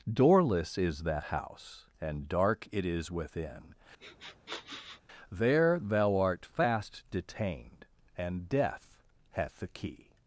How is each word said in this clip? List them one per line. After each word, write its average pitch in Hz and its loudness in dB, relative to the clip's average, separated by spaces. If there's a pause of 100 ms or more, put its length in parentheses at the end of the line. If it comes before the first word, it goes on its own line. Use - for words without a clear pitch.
(100)
Doorless 127 6
is 82 0
that 78 -2
house, - -8 (140)
And 73 -6
dark 95 0
it 98 -2
is 85 -2
within; 78 -8 (1600)
There 151 4
thou 104 2
art 95 2
fast - -2
detained 87 -6 (320)
And 90 -6
Death - -4 (340)
hath - -6
the 92 -6
key. - -12 (140)